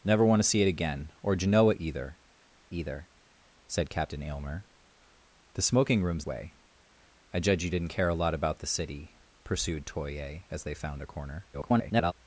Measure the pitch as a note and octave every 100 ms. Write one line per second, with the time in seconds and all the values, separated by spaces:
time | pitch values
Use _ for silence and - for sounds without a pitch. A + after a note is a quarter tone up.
0 | G2 G#2+ A2+ A2 G#2 G#2+ G2 E2 E2 C#2+
1 | D2+ - G2+ F#2 F#2+ G#2+ A2 G2+ D#2+ C#2+
2 | C2+ - _ _ _ _ _ E2+ D2+ C#2
3 | - _ _ _ _ _ _ - D#2 -
4 | D#2 C#2+ D2 C#2+ C#2+ E2+ - _ _ _
5 | _ _ _ _ _ - - B2 C#3 A2+
6 | F2+ E2 D2+ B1 E2+ - _ _ _ _
7 | _ _ _ F#2 G2 F#2 F2 F2 E2+ -
8 | F2+ E2+ E2 D#2+ D#2 - - - D#2 D2
9 | D#2+ _ _ _ - F#2 - D#2+ C#2+ -
10 | D2 D2 C#2+ D#2 - D#2 - D2 D2+ C#2+
11 | - - C#2+ D2+ - C#2+ - A#2 - A2+
12 | - -